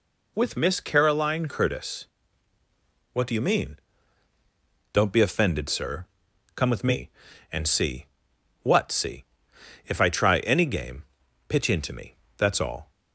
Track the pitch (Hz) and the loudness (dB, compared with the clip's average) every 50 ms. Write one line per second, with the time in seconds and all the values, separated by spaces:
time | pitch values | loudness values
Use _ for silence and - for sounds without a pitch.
0 | _ _ _ _ _ _ _ 208 240 233 - 135 143 185 180 - - - - 147 | _ _ _ _ _ _ _ -2 -2 0 0 0 0 0 0 -2 -6 2 2 4
1 | 151 156 147 151 151 151 156 165 165 143 - - 101 76 69 - - - - - | 4 4 2 2 0 -2 -2 -2 -4 -6 0 0 0 0 0 -4 -8 -10 -12 -12
2 | - _ _ _ _ _ _ _ _ _ _ _ _ _ _ _ _ _ _ _ | -14 _ _ _ _ _ _ _ _ _ _ _ _ _ _ _ _ _ _ _
3 | _ _ _ 123 123 - 117 110 123 175 220 170 80 65 69 - _ _ _ _ | _ _ _ -2 -2 0 0 0 0 0 0 0 -2 -6 -10 -18 _ _ _ _
4 | _ _ _ _ _ _ _ _ _ _ _ _ _ _ _ _ _ _ - 104 | _ _ _ _ _ _ _ _ _ _ _ _ _ _ _ _ _ _ 0 2
5 | 107 101 98 117 107 92 - - 107 92 80 73 71 - - - 71 64 71 80 | 2 4 4 2 2 4 2 2 2 2 2 0 -2 -4 -4 -4 -4 -6 -6 -8
6 | 92 _ _ _ _ _ _ _ _ _ _ - 131 123 120 98 - 165 - - | -10 _ _ _ _ _ _ _ _ _ _ -2 0 0 0 0 0 -2 -2 -2
7 | 64 - _ _ - - - - - _ - 78 78 76 - - - 71 64 65 | -4 -14 _ _ -20 -20 -20 -20 -16 _ -6 -4 -2 -2 0 0 0 -2 -2 -8
8 | - _ _ _ _ _ _ _ _ _ _ _ _ 123 165 113 - - - - | -14 _ _ _ _ _ _ _ _ _ _ _ _ 2 2 2 2 -2 -6 -4
9 | - 67 58 65 - _ _ _ _ _ _ - - - - - _ - 95 - | -4 -6 -8 -12 -18 _ _ _ _ _ _ -20 -20 -20 -20 -20 _ -8 0 2
10 | 98 90 82 - 113 98 90 76 - 107 131 165 175 143 101 71 60 60 62 71 | 2 2 2 4 4 4 4 4 2 0 2 2 2 0 -2 -4 -6 -8 -12 -14
11 | - _ _ _ _ _ _ _ _ _ - 147 - - 101 80 71 - 64 52 | -18 _ _ _ _ _ _ _ _ _ -2 0 2 0 -2 -2 -2 -6 -10 -12
12 | 50 - _ _ _ _ _ - 104 101 98 - 71 60 60 - - _ _ _ | -14 -16 _ _ _ _ _ 0 0 0 2 0 -4 -4 -4 -10 -14 _ _ _
13 | _ _ | _ _